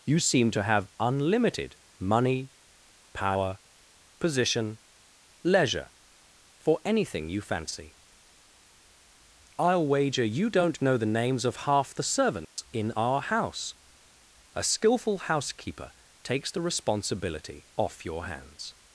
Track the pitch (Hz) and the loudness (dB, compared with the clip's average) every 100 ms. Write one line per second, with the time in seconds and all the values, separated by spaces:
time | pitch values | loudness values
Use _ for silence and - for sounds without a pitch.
0 | - 160 - 139 117 107 101 104 101 - | 2 2 4 4 4 2 2 2 2 -2
1 | 117 139 147 208 226 - 71 - _ _ | 0 2 2 2 2 -2 -10 -12 _ _
2 | 92 113 127 131 131 _ _ _ - _ | 2 4 4 0 -6 _ _ _ -20 _
3 | - - 98 98 95 98 - _ - - | -16 -4 0 0 0 -4 -16 _ -20 -20
4 | - - 175 135 117 120 107 110 _ _ | -20 -4 -2 0 0 0 -4 -8 _ _
5 | - _ _ - 170 190 135 87 65 - | -20 _ _ -6 2 4 2 -2 -8 -20
6 | - - _ - - - - 160 185 220 | -20 -20 _ -20 -20 -4 0 0 2 0
7 | 180 85 80 98 - 92 78 - 76 - | 0 -4 -4 -6 -4 -6 -6 -10 -14 -20
8 | - - - - - - - - - - | -20 -20 -20 -20 -20 -20 -20 -20 -20 -20
9 | - - - - - - 170 180 147 139 | -20 -20 -20 -20 -16 0 2 2 4 2
10 | 143 131 113 120 220 190 175 135 135 131 | 2 2 0 0 2 2 2 2 2 4
11 | 107 110 120 131 120 - - 143 135 - | 2 2 0 0 -2 -2 2 2 2 -6
12 | - - 254 107 80 - - 113 107 110 | -4 0 0 -2 -10 -14 -8 -4 -2 0
13 | 120 139 - 220 151 - - - - - | 0 0 0 -2 -2 -6 -10 -12 -20 -20
14 | - - - - - - - - 220 247 | -20 -20 -20 -20 -10 -4 -2 2 4 2
15 | - 196 - 156 - - - - - - | 0 -4 0 -2 -2 -8 -10 -10 -16 -18
16 | - - - 131 - 175 170 - - 104 | -20 -18 -6 -4 -4 -4 -4 -2 -2 -2
17 | - 107 90 78 - 73 - - 98 - | -2 -4 -4 -8 -10 -16 -10 -4 -4 -4
18 | 87 82 95 71 69 - - - _ | -10 -8 -8 -12 -14 -16 -16 -18 _